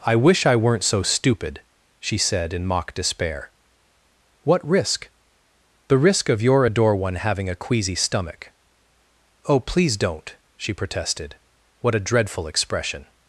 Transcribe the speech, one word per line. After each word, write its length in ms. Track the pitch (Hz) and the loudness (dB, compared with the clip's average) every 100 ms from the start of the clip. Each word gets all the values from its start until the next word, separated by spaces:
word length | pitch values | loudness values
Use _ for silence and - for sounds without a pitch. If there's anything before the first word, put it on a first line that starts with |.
"I 120 | - | 4
wish 300 | 117 143 190 151 | 4 6 4 4
I 80 | |
weren't 280 | 120 117 113 | 4 2 2
so 200 | - 104 | 0 0
stupid," 580 | 90 - 135 113 78 71 _ _ _ _ | 0 0 0 0 -4 -10 _ _ _ _
she 180 | - 107 | -6 -2
said 360 | - 92 82 | -2 -2 -4
in 120 | 87 | -4
mock 280 | 92 87 - | -2 -2 -2
despair. 580 | - 90 - 87 73 - _ _ _ _ _ _ _ _ _ | -6 -6 -4 -4 -6 -14 _ _ _ _ _ _ _ _ _
"What 240 | 139 175 147 | 0 0 2
risk?" 420 | 185 - - - _ _ _ _ _ _ _ _ | 0 0 -6 -8 _ _ _ _ _ _ _ _
"The 80 | 135 | 4
risk 280 | 170 196 - | 4 2 0
of 140 | 113 | 2
your 240 | 120 135 | 4 4
adore 320 | 123 110 110 101 | 4 4 2 2
one 200 | 95 90 | -2 -2
having 340 | 110 98 95 | -2 -2 -4
a 60 | 87 | -6
queasy 400 | - 120 98 90 | -2 -2 -2 -4
stomach." 560 | - 110 85 - - _ _ _ _ _ _ _ _ _ - | -2 -2 -4 -12 -20 _ _ _ _ _ _ _ _ _ 0
"Oh, 140 | 139 | 0
please 380 | - 175 170 104 | 2 0 0 0
don't," 380 | 101 80 - - _ _ | -2 -4 -14 -20 _ _
she 160 | - | -8
protested. 640 | 98 98 92 78 - 73 - _ _ _ _ | -6 -6 -6 -6 -6 -10 -14 _ _ _ _
"What 140 | 120 110 | -2 -2
a 40 | |
dreadful 480 | 95 120 101 - 78 | 0 0 0 -4 -6
expression." 580 | - - 90 - 73 71 _ | -6 -4 -4 -6 -10 -16 _